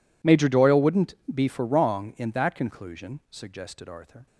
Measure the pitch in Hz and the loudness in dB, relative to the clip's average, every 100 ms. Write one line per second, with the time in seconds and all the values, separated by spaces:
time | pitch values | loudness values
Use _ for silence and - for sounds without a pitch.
0 | _ _ 160 160 147 127 135 143 147 190 | _ _ 4 6 6 4 6 6 2 0
1 | 175 - - 139 131 - 117 147 135 101 | -2 -6 -10 -4 -4 -4 -2 0 -2 -4
2 | 104 - 117 127 156 - 120 - 95 82 | -10 -10 -8 -4 -6 -4 -8 -8 -16 -14
3 | 98 143 _ - 104 95 90 - 90 85 | -14 -16 _ -18 -16 -16 -16 -16 -18 -18
4 | 85 113 123 | -20 -20 -20